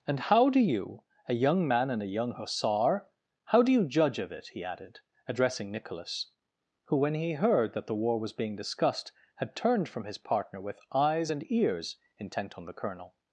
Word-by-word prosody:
And 145 -2 -1
how 225 - +6
do 270 -1 +5
you, 230 -6 0 0.3
a 125 - +2
young 150 +8 +3
man 125 +1 +2
and 115 -4 -2
a 100 - -5
young 115 +5 -2
hussar, 110 - 0 0.4
how 225 +3 +7
do 250 +1 +4
you 235 -8 +5
judge 150 -3 +3
of - - -5
it?" - - -11
he - - -8
added, - - -10 0.3
addressing 125 -4 0
Nicholas, 110 +1 -6 0.5
who - - 0
when 145 +2 +2
he 165 +2 -2
heard 160 - +3
that - - -5
the 110 - -3
war 115 +2 0
was 110 -1 -6
being 110 -3 -4
discussed 100 0 -1 0.2
had - - -6
turned 225 -8 +2
from 120 -5 -9
his 105 -2 -8
partner 95 - -3
with 100 +1 -9
eyes 155 +4 +2
and 155 0 -4
ears 205 - 0 0.2
intent - - -7
on - - -13
the - - -12
colonel. - - -9
135 Hz, 200 wpm, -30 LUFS, 110-170 Hz, 0.5 s, how